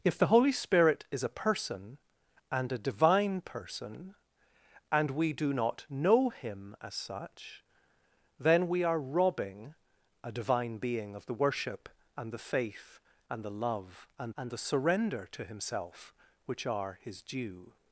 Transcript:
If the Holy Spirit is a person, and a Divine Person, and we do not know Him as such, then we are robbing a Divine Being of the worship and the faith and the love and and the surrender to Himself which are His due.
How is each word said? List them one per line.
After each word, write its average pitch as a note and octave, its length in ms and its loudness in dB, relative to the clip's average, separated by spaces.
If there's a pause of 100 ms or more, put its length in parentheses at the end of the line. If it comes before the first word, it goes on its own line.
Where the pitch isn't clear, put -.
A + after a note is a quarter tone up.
If F3 140 2
the E3+ 100 6
Holy A#3+ 240 8
Spirit E3+ 600 4
is B2 120 -4
a A#2+ 60 -2
person, A2+ 680 -4 (520)
and B2+ 200 0
a B2 80 -2
Divine F3 640 4
Person, A#2+ 760 -10 (760)
and D3+ 200 2
we D#3 200 0
do C#3+ 220 -2
not A#2+ 360 -2
know G3 400 4
Him G2+ 520 -10
as G#2+ 140 -12
such, - 680 -12 (760)
then E3 280 4
we F3 160 0
are E3 160 2
robbing C3+ 760 -2 (480)
a A#2+ 80 -8
Divine A#2+ 480 0
Being A2 360 -4
of G2+ 120 -12
the B2 80 -4
worship C3 520 0 (300)
and A2+ 140 -6
the A2+ 80 -8
faith - 600 -4 (300)
and A2+ 140 -6
the G#2 80 -6
love G#2 560 -4 (100)
and A#2 180 -8
and B2 160 -8
the A#2 80 -6
surrender D3 760 0
to - 120 -10
Himself G2+ 720 -8 (320)
which - 200 -6
are G2 340 -2
His G2 220 -12
due. G2 520 -8 (180)